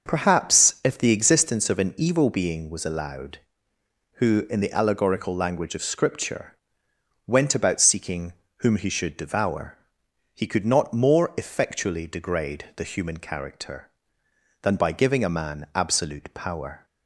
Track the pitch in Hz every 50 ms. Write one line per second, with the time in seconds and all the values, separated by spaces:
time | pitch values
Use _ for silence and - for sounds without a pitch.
0 | _ - - 156 - 208 185 - - - - - - - - - - 131 - -
1 | - 117 110 104 - - 165 151 - - 120 107 - - 101 92 98 92 - -
2 | 160 170 175 170 151 117 - 98 90 85 80 80 80 78 80 80 - 80 80 80
3 | 76 71 69 65 67 69 - - _ _ _ _ _ _ _ _ _ _ _ _
4 | _ _ _ - 127 113 107 104 101 - 117 104 98 98 - 101 110 107 101 -
5 | 101 95 95 92 - 92 90 90 90 87 87 85 85 80 - - - - - -
6 | 156 135 - - - - - - - - _ _ _ _ _ _ _ _ _ _
7 | _ _ _ _ _ - 113 131 143 143 - 127 104 92 92 - - - - 98
8 | - - 90 87 85 87 87 _ _ _ _ _ - 120 107 95 101 98 - -
9 | 92 82 76 - 82 76 - 107 107 92 73 78 73 76 - _ _ _ _ _
10 | _ _ _ _ _ _ _ - 110 104 - 110 98 113 127 143 - - - 117
11 | 123 139 151 165 170 - - - - - - - 131 - - - - 101 85 82
12 | 82 82 - 87 85 92 87 82 76 71 73 73 - - _ - 98 - - 101
13 | 90 82 82 80 - - 80 71 69 69 - _ - - 69 65 - _ _ _
14 | _ _ _ _ _ _ _ _ _ _ _ _ - 101 98 - 87 82 82 -
15 | 131 131 139 131 113 87 85 82 80 76 76 73 73 _ _ 90 90 - - -
16 | 85 76 73 73 _ - _ - - 92 87 80 69 69 73 - _ _ _ _
17 | _